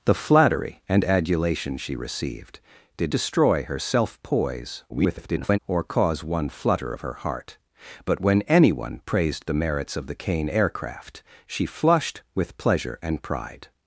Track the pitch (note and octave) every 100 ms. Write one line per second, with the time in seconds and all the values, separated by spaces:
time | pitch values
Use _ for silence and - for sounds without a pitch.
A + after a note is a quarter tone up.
0 | - G2 - D3+ C#3 C#2+ B1+ - - G2
1 | F#2 F#2+ E2 E2+ E2+ D#2+ C#2 C2+ - B1+
2 | A#1+ - D2 A1+ - - _ - _ -
3 | E2 - - - C#3 E2 C#2 C#2 - B2
4 | G#2+ - - B2+ C#2+ B1 A#1+ - _ B1
5 | F2+ - - D#2+ - G2+ - F2+ - B2
6 | F2+ D#2 D#2+ E2 C#2+ - A#2 F#2+ B1 A#1
7 | B1+ B1 D#2+ B1 - - _ _ - -
8 | - E2+ F#2+ G2+ - E3 C3+ C2 A1+ B1
9 | - - D#2+ C#2+ - D2+ D#2+ D2 C#2 -
10 | C2+ - - E2 D2+ G2 G2 - A#1+ -
11 | - - _ - _ - E2+ - D#3 E3+
12 | - - _ - F2 - - F2 B1 A1+
13 | E2 D#2 - C2+ A1+ - - _